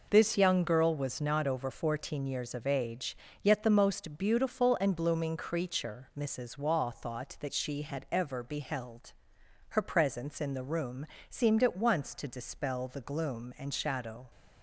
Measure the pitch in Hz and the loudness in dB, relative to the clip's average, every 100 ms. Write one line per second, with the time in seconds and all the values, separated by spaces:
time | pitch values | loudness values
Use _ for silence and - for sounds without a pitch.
0 | - 208 214 - 190 185 170 165 165 156 | 6 6 6 4 4 4 4 4 4 2
1 | 135 - 147 151 143 131 131 - 160 151 | -2 0 0 2 2 0 -4 -2 0 0
2 | - 147 135 131 120 123 127 139 117 117 | -2 -4 -2 -2 -4 -4 0 0 0 -4
3 | - - - - 202 208 220 208 196 - | -8 -10 -18 0 4 4 6 6 4 2
4 | 160 147 202 226 254 - 247 247 196 165 | -10 -4 0 2 0 2 2 4 2 2
5 | 170 165 160 160 - 170 180 - 113 110 | 2 2 0 -2 -2 -2 -2 -4 -6 -10
6 | 135 - 147 - 123 - 143 160 123 - | -12 -6 -6 -6 -10 -4 0 0 0 -4
7 | 120 117 135 - 147 - - 143 147 139 | -6 -6 -8 -8 -6 -4 -4 -4 -4 -8
8 | - 180 156 127 117 147 139 143 123 117 | -2 -2 0 -4 -4 -6 -4 -6 -6 -14
9 | - - _ - - - - - - 180 | -18 -20 _ -20 -20 -20 -2 -2 0 2
10 | 147 - 139 - 143 135 131 165 127 127 | 2 0 -8 -4 -4 -4 -2 -2 -2 -6
11 | 151 - - - 233 220 254 190 233 170 | -10 -14 -18 2 4 6 2 2 2 2
12 | - - 139 127 - - 135 127 127 135 | -2 -8 -8 -8 -12 -6 -4 -2 -4 -8
13 | 120 147 156 117 120 - 139 - 151 131 | -4 -2 -2 -4 -8 -8 -6 -4 -2 -4
14 | 117 113 127 - - - | -6 -10 -16 -20 -20 -20